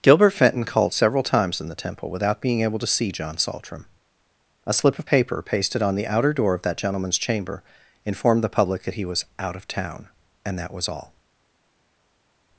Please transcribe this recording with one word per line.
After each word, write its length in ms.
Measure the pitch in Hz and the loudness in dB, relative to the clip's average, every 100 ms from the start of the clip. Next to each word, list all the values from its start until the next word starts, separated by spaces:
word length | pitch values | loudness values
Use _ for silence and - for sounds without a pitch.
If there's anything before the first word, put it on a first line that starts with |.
Gilbert 280 | 139 160 208 | 8 8 6
Fenton 320 | - 127 123 | 6 2 2
called 320 | 113 110 95 | -2 2 0
several 280 | - 110 135 | 2 2 2
times 380 | 127 123 95 - | 2 2 2 -4
in 80 | 80 | -8
the 80 | 80 | -8
Temple 340 | 92 90 - | -8 -8 -8
without 300 | 90 101 104 | -2 -2 0
being 220 | 131 117 | -2 0
able 160 | 110 107 | 0 -2
to 80 | 107 | -4
see 260 | - 107 | -2 -2
John 240 | - 78 78 | -4 -8 -4
Saltram; 500 | - - - 80 - _ _ _ _ _ _ _ - | -6 -6 -12 -16 -16 _ _ _ _ _ _ _ -4
a 60 | |
slip 260 | - 143 139 | 2 2 2
of 80 | |
paper 380 | - 139 123 80 | 0 2 2 -4
pasted 400 | - 104 98 110 | -2 -2 0 2
on 140 | 104 | 2
the 100 | 98 | 2
outer 300 | 107 107 139 | 0 2 2
door 180 | 147 104 | 2 0
of 80 | 90 | 2
that 160 | 90 85 | -2 -2
gentleman's 400 | 101 98 92 - | -2 -2 -2 -4
chamber 460 | - 110 92 80 _ _ _ _ | -2 -2 -4 -10 _ _ _ _
informed 380 | 107 98 123 113 | -8 0 4 4
the 60 | 110 | 2
public 340 | - 92 92 | 2 2 0
that 100 | - | -6
he 120 | 113 | -6
was 200 | 90 90 - - | -6 -6 -8 -8
"out 160 | 92 | -8
of 120 | 90 - | -8 -8
town," 420 | - 92 - - _ _ _ | -8 -8 -10 -18 _ _ _
and 140 | 98 90 | -8 -6
that 120 | 87 | -8
was 160 | 92 90 | -8 -8
all. 280 | 76 - _ _ _ _ _ _ _ _ _ _ _ _ _ _ | -8 -12 _ _ _ _ _ _ _ _ _ _ _ _ _ _